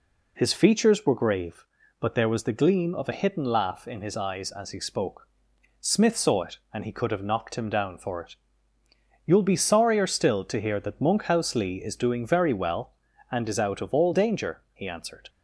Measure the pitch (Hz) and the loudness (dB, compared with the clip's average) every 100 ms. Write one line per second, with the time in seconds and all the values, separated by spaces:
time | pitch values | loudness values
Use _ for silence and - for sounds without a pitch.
0 | _ _ _ - 123 - 190 226 220 202 | _ _ _ -2 -2 4 4 6 4 4
1 | - 120 113 98 85 - _ _ _ _ | 2 2 0 0 -4 -12 _ _ _ _
2 | 113 - 113 113 - 113 147 190 170 - | -2 0 0 0 -2 2 2 2 -2 -4
3 | 135 - 196 180 131 117 95 90 - 117 | -6 -2 -2 -2 0 0 0 -6 -12 -8
4 | 104 104 98 95 95 98 95 95 - 120 | -8 -6 -6 -6 -8 -10 -12 -10 -6 -4
5 | 95 - _ _ _ _ _ _ - - | -4 -8 _ _ _ _ _ _ -2 4
6 | 226 226 - 101 85 - _ 110 104 - | 2 4 2 2 0 -12 _ -8 -8 -4
7 | 113 104 101 110 - - 110 107 98 82 | -2 -2 -2 -4 -4 -8 -2 -2 -4 -8
8 | - 87 85 - _ _ _ _ _ _ | -8 -8 -10 -18 _ _ _ _ _ _
9 | _ _ - 190 190 180 - 214 233 214 | _ _ 4 4 4 2 4 4 4 2
10 | 190 - 156 101 95 117 107 104 104 - | 0 2 2 2 -2 -4 -2 -2 -4 0
11 | 143 208 - 170 - 123 95 92 107 - | 2 2 2 0 0 -2 -2 -4 -8 -2
12 | 120 120 113 175 170 101 87 90 - _ | -2 -2 0 0 2 0 -2 -4 -6 _
13 | _ _ _ 123 110 104 104 98 98 135 | _ _ _ -4 -2 -2 -2 -2 -2 2
14 | 175 147 220 202 95 80 _ _ 95 85 | 2 2 0 0 -4 -8 _ _ -10 -10
15 | - - - _ | -12 -16 -20 _